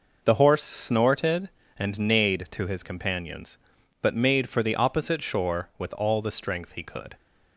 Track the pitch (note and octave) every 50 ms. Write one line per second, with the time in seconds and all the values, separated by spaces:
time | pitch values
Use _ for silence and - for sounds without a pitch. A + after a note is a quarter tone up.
0 | _ _ _ _ _ - A2 G#2+ C#3+ C#3+ D3 C#3+ - - - - - - B2 A2
1 | A#2 B2+ C#3 - - D#3+ E3 F3+ G3 - _ _ _ _ _ - G2+ G#2 G#2 G#2
2 | G#2 G#2+ A2+ A2 G#2+ G2+ F#2+ E2+ F2+ - - - F#2+ F2+ G2 F2+ - - F#2 E2+
3 | - G2 F#2 F2+ E2+ D#2+ - - - - - _ _ _ _ _ _ _ _ _
4 | - - - A2+ A#2+ C3 C3+ C3+ B2 - - A#2+ A2 A2 G#2+ - A#2+ C3 - D#3+
5 | D3 - E3 D3+ - - - G#2 F2+ F2+ E2+ F2 F#2 _ _ _ - - - -
6 | G#2+ G#2+ A2 A2 G#2+ G#2+ - - - G2+ F#2 F2 E2+ - - F2+ D#2 - - -
7 | - - - _ _ _ _ _ _ _ _